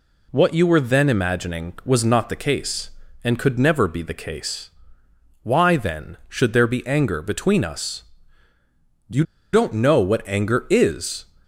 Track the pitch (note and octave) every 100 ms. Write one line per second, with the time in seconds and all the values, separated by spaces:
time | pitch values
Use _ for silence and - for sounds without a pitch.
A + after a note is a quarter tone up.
0 | _ _ _ B2+ F3+ D#3+ F3 E3 A#2+ C3+
1 | C#3+ G#2+ F2+ F2+ F2 E2+ E2+ - - B2+
2 | A2+ A#2+ - - D3 B2 - - - -
3 | - - A#2+ A#2+ C#3+ A#2 C#3+ D#3 F#2+ E2
4 | D#2+ D#2+ - D#2 - - - - - -
5 | _ _ _ _ - D3+ F3 E3+ F2+ D#2
6 | - - - - A#2+ A#2+ A#2 B2 - D3
7 | B2+ D#2 E2 G2 - G3+ F2+ C#2+ - -
8 | - - - _ _ _ _ _ _ _
9 | _ A2+ D#3+ _ _ G#3+ A#3 A2 B2+ D#3
10 | F#2 A2+ - G2+ G#2 A#2+ - A3 C#3 C2
11 | - - - _